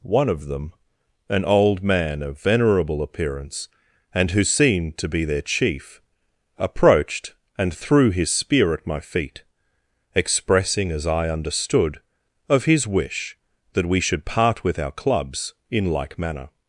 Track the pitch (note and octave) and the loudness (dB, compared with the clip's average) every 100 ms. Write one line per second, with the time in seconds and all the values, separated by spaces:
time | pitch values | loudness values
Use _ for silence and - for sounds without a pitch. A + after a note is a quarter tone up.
0 | - B2+ C#3 D#2+ C#2+ C#2 D2+ _ _ _ | 2 2 2 -2 -4 -8 -8 _ _ _
1 | _ _ _ G2+ F#2+ G2+ G#2 F#2 G2 F#2 | _ _ _ -2 4 4 4 2 0 0
2 | D#2+ D2 C#2+ C#2+ F#2+ A#2 A#2 F#2+ D#2 D2+ | 0 -4 -8 -2 0 4 4 4 0 -4
3 | D2 - D2+ C#2 C#2+ - - _ _ _ | -4 -4 -6 -6 -10 -12 -14 _ _ _
4 | _ F#2 F2+ G2+ G2 - C#3+ F#2 E2 - | _ -2 0 2 2 4 4 2 -2 -6
5 | E2 E2 D#2 D2 - - A#2 C#2 - - | -4 -2 -2 -4 -4 -2 -2 -2 -12 -20
6 | _ _ _ _ _ - F#2+ - E3+ E2+ | _ _ _ _ _ -6 -6 4 6 6
7 | D2 - - _ _ - F#2+ - - D3 | 2 -8 -12 _ _ -4 -4 -4 2 4
8 | B2 F2+ E2 - - C#3+ F2+ D#2 - D#2 | 4 2 0 -2 0 2 2 0 -6 -8
9 | - F2+ D2 - _ _ _ _ _ _ | -4 -6 -6 -14 _ _ _ _ _ _
10 | _ F#2+ - - - F#2+ F#2+ - F#2 D#2 | _ -2 -2 -4 2 2 2 -2 -2 -4
11 | D#2+ D#2+ E2 D#2+ D2+ - - C3+ D#2+ C#2+ | -2 -2 -2 -4 -6 -6 0 0 0 -4
12 | _ _ _ _ _ C3+ D#3 D#3+ A2 G2 | _ _ _ _ _ 0 2 0 2 -2
13 | C#2 - - - _ _ _ G2+ F2 F#2+ | -2 -8 -10 -16 _ _ _ -4 0 0
14 | - E2 - - A#2 A2+ F2+ E2 C#2+ - | 0 -4 -4 0 0 0 -4 -2 -6 -4
15 | C3+ A2 C#2 B1+ - _ _ A2+ F#2+ D2 | -2 -2 -4 -10 -10 _ _ -2 0 -2
16 | C#2 - E2 D2 C2 _ | -4 -8 -8 -8 -12 _